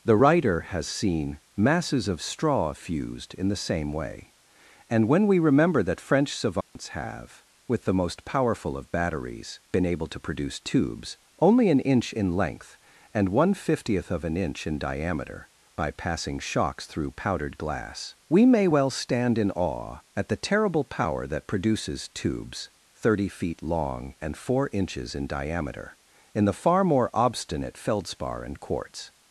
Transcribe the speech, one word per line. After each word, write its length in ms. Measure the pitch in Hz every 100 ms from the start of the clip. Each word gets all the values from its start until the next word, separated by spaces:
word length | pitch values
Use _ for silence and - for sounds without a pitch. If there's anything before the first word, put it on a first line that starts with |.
The 140 | 113
writer 460 | 107 139 175 131 82
has 260 | - 85 -
seen 540 | - 104 82 71 71 _ -
masses 500 | 113 170 - 139 98
of 140 | 87
straw 520 | - - 160 127 80
fused 640 | 71 - 78 60 60 -
in 140 | - 95
the 80 | 101
same 340 | - 90 73
way. 420 | 76 65 50 - _ _ _ - - _
And 200 | 113 110
when 180 | 165 208
we 140 | 190
remember 420 | 160 139 170 147
that 160 | 90 82
French 340 | - 139 143
savants 560 | - 117 92 - - -
have, 540 | - 117 113 117 - _ _ -
with 160 | 117
the 100 | -
most 300 | 95 87 -
powerful 540 | - 143 123 104 85 69
of 160 | 69
batteries 680 | 85 87 78 62 57 - - _
been 120 | 98
able 220 | 90 85 80
to 120 | -
produce 420 | - 73 71 -
tubes 560 | - 139 67 57 - - _ -
only 280 | 165 240 214
an 120 | 135
inch 320 | - 127 -
in 240 | 113 95 87
length 400 | 85 53 - - _ - _
and 140 | 110 98
one 260 | 107 175
fiftieth 560 | 196 - 156 - 95 -
of 140 | 85
an 140 | 82 82
inch 300 | 87 - 82
in 120 | 73
diameter 720 | 71 67 82 80 62 50 - _ _
by 160 | - 76
passing 480 | - 87 82 - 69
shocks 480 | - 131 82 - -
through 240 | - 71
powdered 460 | - 104 87 73 -
glass, 580 | 76 67 53 - - - _
we 160 | 175
may 240 | 254 233 190
well 240 | 151 135
stand 480 | - - 123 123 113
in 120 | 101
awe 480 | - 87 60 55 62 _
at 140 | - -
the 80 | 104
terrible 480 | - 202 214 160
power 420 | 135 - 98 65 69
that 200 | 73 -
produces 640 | 104 104 110 - 71 -
tubes 560 | - 82 60 57 - - _ _
thirty 340 | _ 120 101 98
feet 340 | - 92 85
long 520 | 78 82 71 62 67 -
and 160 | 76 69
four 320 | - 127 139
inches 400 | 101 90 71 60
in 120 | 71 69
diameter 680 | 69 71 85 71 - 50 - _ _ _
in 100 | 107
the 80 | 101
far 320 | 95 170 180
more 240 | 190 139 113
obstinate 640 | 107 123 117 - 76 64 -
feldspar 640 | - 104 87 - 65 60
and 180 | 60 69
quartz. 500 | - 67 - - - _ _